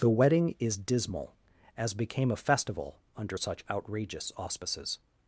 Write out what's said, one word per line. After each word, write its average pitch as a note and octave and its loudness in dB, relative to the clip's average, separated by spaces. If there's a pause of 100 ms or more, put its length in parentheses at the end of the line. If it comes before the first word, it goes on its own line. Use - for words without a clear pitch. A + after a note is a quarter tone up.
The A#2 6
wedding C#3+ 6
is A2 -2
dismal, G2 -2 (420)
as A2+ -2
became A#2 0
a A2+ 2
festival - 0 (180)
under F#2+ -6
such - -4
outrageous G2+ -6
auspices. - -8 (300)